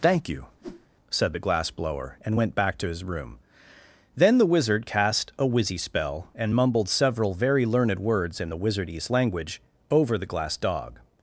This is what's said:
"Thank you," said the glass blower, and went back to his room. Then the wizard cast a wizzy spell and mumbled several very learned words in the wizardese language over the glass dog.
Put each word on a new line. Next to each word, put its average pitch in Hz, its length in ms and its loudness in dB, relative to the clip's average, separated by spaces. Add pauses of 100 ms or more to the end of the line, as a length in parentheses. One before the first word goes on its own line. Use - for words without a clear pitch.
"Thank 175 260 2
you," 67 200 -8 (640)
said 90 240 0
the 87 60 -4
glass 85 300 0
blower, 71 520 -6
and 110 180 0
went 113 160 0
back 95 240 0
to 95 100 -4
his 85 160 -6
room. 71 360 -8 (760)
Then 214 220 6
the 233 80 6
wizard 113 400 2
cast 104 500 -2
a 135 120 0
wizzy 107 320 0
spell 78 560 -4
and 110 200 -2
mumbled 120 360 2
several 117 440 0
very 127 300 2
learned 113 360 2
words 95 380 0
in 82 140 -4
the 82 80 -6
wizardese 92 540 -2
language 92 500 0 (300)
over 135 260 4
the 92 80 -4
glass 80 320 -4
dog. 76 420 -4 (240)